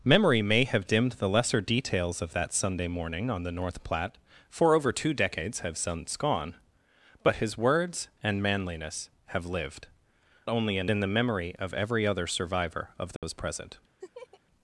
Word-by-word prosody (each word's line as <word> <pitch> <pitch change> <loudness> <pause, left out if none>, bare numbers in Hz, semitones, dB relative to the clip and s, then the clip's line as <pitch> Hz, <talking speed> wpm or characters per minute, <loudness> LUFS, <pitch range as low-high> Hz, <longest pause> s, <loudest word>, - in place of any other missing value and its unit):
Memory 190 - +7
may 110 +4 +6
have 115 -8 -1
dimmed 115 +4 +4
the 100 -3 -1
lesser 110 +6 +4
details 95 -9 0
of 85 - -5
that - - -2
Sunday 90 -3 +1
morning 85 +6 -4
on 95 -8 -3
the 90 - -5
North 90 +1 -6
Platte, - - -3 0.3
for 165 -2 +5
over 155 -5 +3
two 155 - 0
decades 100 -10 -1
have - - -6
since 85 -2 -3
gone, - - -1 0.7
but - - +5
his 110 0 -3
words 165 +9 +2 0.2
and 105 -1 +1
manliness 90 -6 -2 0.2
have 95 -3 -4
lived, 85 -1 -6 0.6
only 110 -3 +1
in 95 +2 0
in 105 -1 +2
the 100 - +1
memory 100 -5 0
of 95 -2 -6
every 105 +1 0
other 95 -4 0
survivor 85 0 -2
of - - -7
those - - -8
present. - - -8
100 Hz, 170 wpm, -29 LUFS, 90-115 Hz, 0.7 s, Memory